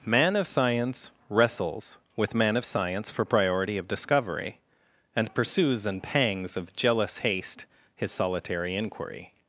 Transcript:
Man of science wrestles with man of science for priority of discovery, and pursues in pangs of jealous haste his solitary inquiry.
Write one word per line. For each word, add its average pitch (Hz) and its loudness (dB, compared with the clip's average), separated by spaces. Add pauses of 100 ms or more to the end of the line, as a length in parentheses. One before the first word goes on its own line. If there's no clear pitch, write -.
Man 143 4
of 202 0
science 123 0 (180)
wrestles 104 2 (180)
with 107 0
man 110 4
of 120 0
science 95 -4
for 110 -2
priority 95 2
of 92 -6
discovery, 104 -2 (520)
and 113 0
pursues 123 2
in 95 -2
pangs 95 -2
of 87 -6
jealous 113 0
haste - -4 (280)
his - -4
solitary 92 -2
inquiry. - -8 (140)